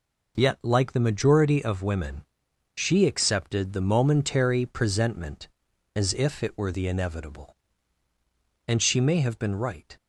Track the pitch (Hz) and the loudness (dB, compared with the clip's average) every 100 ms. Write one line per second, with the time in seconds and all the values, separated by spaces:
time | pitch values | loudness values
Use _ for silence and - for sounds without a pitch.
0 | _ _ _ - 131 - 117 120 131 127 | _ _ _ 0 0 0 0 0 2 0
1 | 117 101 135 151 147 147 117 92 98 98 | 0 2 4 4 4 2 0 -4 -2 -2
2 | 71 71 - _ _ _ _ - - 185 | -4 -10 -16 _ _ _ _ -8 0 2
3 | 175 - - 101 - 101 95 98 95 110 | 2 2 0 0 -2 -4 -2 -2 2 4
4 | 139 147 143 135 127 123 123 - 113 98 | 4 2 2 0 2 0 -2 -2 -2 2
5 | 117 104 78 71 - _ _ _ _ 107 | 0 -2 -10 -10 -18 _ _ _ _ -2
6 | 98 - 143 - 113 - 98 90 92 90 | -2 0 -2 -2 -6 -4 -4 -2 -2 -2
7 | 90 80 76 73 73 _ _ _ _ _ | -2 -6 -12 -16 -20 _ _ _ _ _
8 | _ _ _ _ _ _ - 117 - 131 | _ _ _ _ _ _ -2 0 2 2
9 | 131 175 127 110 107 98 123 85 _ - | 2 2 0 -2 -4 -2 -4 -8 _ -20